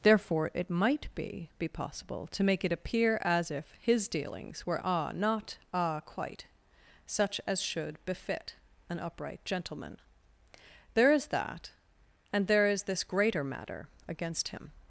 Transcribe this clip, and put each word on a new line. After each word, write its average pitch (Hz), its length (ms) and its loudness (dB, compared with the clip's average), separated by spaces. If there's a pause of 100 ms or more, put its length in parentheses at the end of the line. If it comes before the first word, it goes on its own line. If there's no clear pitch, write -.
Therefore, 196 500 6
it - 160 -4
might 202 440 2
be - 360 -8 (100)
be 165 80 -2
possible - 640 -8
to - 120 0
make 196 220 4
it 165 60 2
appear 226 520 2
as 170 280 2
if 151 140 -4 (140)
his 233 280 4
dealings - 580 -6
were 175 180 -2
ah 170 300 0
not 214 460 -2 (140)
ah 170 320 0
quite - 420 -8 (580)
such - 400 0
as 190 160 -2
should 156 440 -4
befit - 500 -6 (340)
an 170 100 -4
upright 151 440 -8
gentleman. - 540 -6 (960)
There 247 180 6
is 302 160 4
that, - 440 -4 (600)
and 202 160 2
there 208 200 6
is 202 160 2
this 190 200 -2
greater 196 400 2
matter 131 460 -8 (180)
against 165 420 -4
him. - 220 -12 (180)